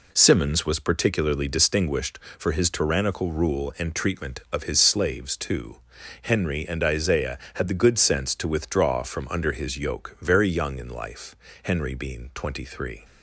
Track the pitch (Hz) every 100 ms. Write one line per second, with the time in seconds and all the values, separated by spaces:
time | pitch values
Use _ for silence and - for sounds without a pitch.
0 | _ - - 104 71 78 - 76 - 80
1 | 104 87 76 71 71 69 - 104 82 67
2 | - - - - - 78 87 - 78 85
3 | 104 92 90 78 82 69 69 - 82 -
4 | 98 90 69 65 - 73 - 71 - 104
5 | 82 62 65 - - 82 55 - _ -
6 | - - - 110 82 73 - 85 80 78
7 | 85 80 64 64 - - 92 90 120 117
8 | - 73 65 - 80 78 - 95 76 64
9 | - - 67 85 78 65 69 - 69 55
10 | - - 82 92 104 82 73 65 60 60
11 | 55 52 - - - - - 87 67 65
12 | 67 60 62 - 76 71 64 - 64 57
13 | - _